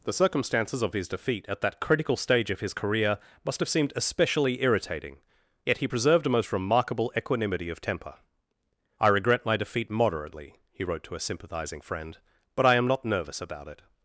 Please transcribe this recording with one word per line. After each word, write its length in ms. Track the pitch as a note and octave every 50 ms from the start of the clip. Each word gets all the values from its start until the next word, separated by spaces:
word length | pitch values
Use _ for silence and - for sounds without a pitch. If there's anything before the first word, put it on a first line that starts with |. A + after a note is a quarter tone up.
| _
The 100 | - G#2
circumstances 680 | - F3+ F#3+ - D3 B2 - - A#2 A2 - - B2+
of 120 | A#2 - G#2
his 140 | G2+ F2+
defeat 380 | - - F#2 - - A#2+ G2 -
at 140 | - G2 -
that 180 | - G2+ - _
critical 380 | - - D#3 D3 - - B2+
stage 320 | - - - B2+ A#2+ A2 -
of 100 | G2 -
his 140 | A2 F#2+
career 460 | - - - G2+ G#2+ A2 G#2+ G#2 G#2 - - - - _ _
must 140 | - C#3+ -
have 100 | D#3+ -
seemed 220 | - E3 D3 C3+ -
especially 680 | C3 - - - - E3+ - - D#3 C#3+ C3 B2 B2 C3+
irritating, 540 | C3 A2+ F#2+ - - F2 D2+ D2+ D2 C#2 _ _ _ _ _ _ _ _ _ _
yet 140 | - - -
he 100 | C#3+
preserved 400 | A#2+ - A#2+ A2 C#3+ E3 E3+ C#3
a 40 | C#3
most 220 | A#2+ A#2 G#2+ - -
remarkable 580 | G2 F#2+ G2 A2+ B2 A#2+ - B2+ A2+ A2+ A2+ -
equanimity 520 | A#2 - - C3+ A#2 A2 G#2 F#2 E2+ F2 E2+
of 120 | E2 -
temper. 340 | - A2 G2 E2 - D2+ C2+ _ _ _ _ _ _ _ _ _ _ _ _ _ _ _ _ _
"I 80 | A2
regret 380 | G#2+ G2+ G2+ G2 A#2+ A#2+ A#2+ -
my 120 | A2+ A2
defeat 320 | G2+ G#2 - - A#2+ A2+ G2+
moderately," 680 | G#2+ A2+ A#2 G#2+ E2+ D#2 D2+ - - D2+ D2 C#2 - _ _ _
he 120 | _ -
wrote 220 | F#2+ F2 E2+ D#2 -
to 120 | - F2+
a 40 | E2
sympathizing 600 | - - F#2+ E2+ - E2 E2+ E2 D#2+ D#2+ D#2+ D2
friend, 380 | - - F2+ E2 D#2+ D#2+ D#2+ - _ _ _ _ _ _ _
"but 100 | - C3
I 100 | B2+ B2
am 100 | A#2+ B2
not 200 | B2 C3 - -
nervous 340 | A2+ G#2 F#2 D#2+ D2 - -
about 280 | F2+ E2 E2 D2 D2
it." 160 | D2+ D2 - _ _ _ _